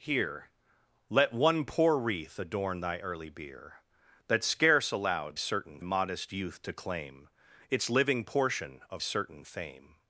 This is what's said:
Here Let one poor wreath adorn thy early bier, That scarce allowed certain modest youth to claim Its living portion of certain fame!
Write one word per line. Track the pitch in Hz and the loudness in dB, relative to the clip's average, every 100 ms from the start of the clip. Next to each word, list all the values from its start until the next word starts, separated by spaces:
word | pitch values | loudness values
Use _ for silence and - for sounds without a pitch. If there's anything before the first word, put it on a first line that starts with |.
Here | - 139 82 73 - _ _ _ _ _ _ | 0 0 0 -4 -14 _ _ _ _ _ _
Let | 117 139 | 4 4
one | 117 151 160 | 6 4 4
poor | 131 - 165 147 | 0 4 4 4
wreath | 117 92 78 - | 2 -2 -4 -8
adorn | 85 101 98 90 | -4 -2 -2 -2
thy | 87 87 | -4 -4
early | 92 85 80 | -6 -8 -10
bier, | 76 71 64 73 - _ _ _ _ - | -12 -14 -14 -16 -20 _ _ _ _ 0
That | 113 | 0
scarce | - - 160 147 - | 0 4 6 6 4
allowed | 107 98 85 76 - | 0 0 0 -2 -8
certain | - 104 - 73 | -2 -2 -4 -12
modest | 90 95 95 87 - | -2 0 0 -4 -6
youth | 98 90 - | -6 -6 -6
to | - | -10
claim | - 98 87 71 67 71 _ - - - | -8 -6 -6 -6 -14 -20 _ -20 -20 -4
Its | 127 - | -2 2
living | 123 139 123 | 2 4 0
portion | 107 139 131 - 76 65 - | 0 0 0 -2 -8 -12 -14
of | 92 | -8
certain | - 104 - 76 | -4 -4 -4 -12
fame! | - - 78 65 69 _ | -12 -10 -10 -12 -20 _